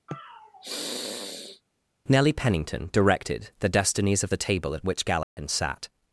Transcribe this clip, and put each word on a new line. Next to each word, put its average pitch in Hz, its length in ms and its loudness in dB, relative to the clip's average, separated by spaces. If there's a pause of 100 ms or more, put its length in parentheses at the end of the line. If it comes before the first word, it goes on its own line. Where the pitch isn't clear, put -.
(2000)
Nellie 139 240 6
Pennington 85 600 0
directed 98 680 2
the 104 80 -2
destinies 98 560 2
of 101 80 -4
the 95 80 0
table 80 380 -2
at 78 100 -8
which 92 220 -2
Gallatin 78 420 -4
sat. - 400 -4 (240)